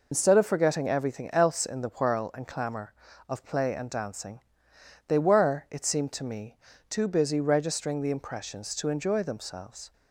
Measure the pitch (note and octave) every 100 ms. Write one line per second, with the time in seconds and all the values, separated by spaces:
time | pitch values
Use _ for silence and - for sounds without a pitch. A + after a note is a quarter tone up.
0 | _ - - G3+ G#3 E3+ D#3+ D#3 C#3 C#3
1 | C3+ - B2 E3 E3+ - - C3 A#2+ -
2 | B2+ A#2 A2 - B2 - A#2+ A2+ G#2+ _
3 | - - - C3 - C#3+ C3 D#2+ B2 B2
4 | G#2 - G2+ A2+ _ _ _ _ - -
5 | - D3+ D#3+ G#3 D#3+ C#3+ _ C#3+ - D3+
6 | C#3+ - C3 A2 G#2+ _ - - _ -
7 | G#3+ F3 D3 D3 C#3+ D3 D#3 - D3+ D3
8 | C#3+ C#3 - A2 - G2+ G#2+ - D3+ D3+
9 | F#3 G#3+ E3 A2 - F#2 G2+ - - _
10 | _